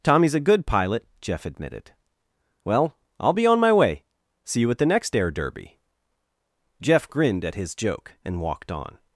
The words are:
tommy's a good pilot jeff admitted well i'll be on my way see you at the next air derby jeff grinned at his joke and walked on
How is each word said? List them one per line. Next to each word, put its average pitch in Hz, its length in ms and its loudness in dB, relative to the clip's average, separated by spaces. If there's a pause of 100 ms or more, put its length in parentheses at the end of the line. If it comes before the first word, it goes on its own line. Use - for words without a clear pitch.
tommy's 156 300 4
a 156 60 0
good 185 260 2
pilot 101 420 0 (120)
jeff - 260 -6
admitted 67 460 -12 (720)
well 135 320 0 (220)
i'll 120 140 0
be 226 160 0
on 233 120 4
my 226 140 4
way 110 320 2 (400)
see - 160 -4
you 117 100 2
at 120 80 -2
the 151 60 2
next 180 300 0
air 92 160 0
derby 67 480 -10 (1000)
jeff 160 280 2
grinned 117 340 0
at 82 120 -6
his 95 200 -8
joke - 380 -6 (100)
and 87 180 -6
walked 82 300 -8
on 78 280 -12 (160)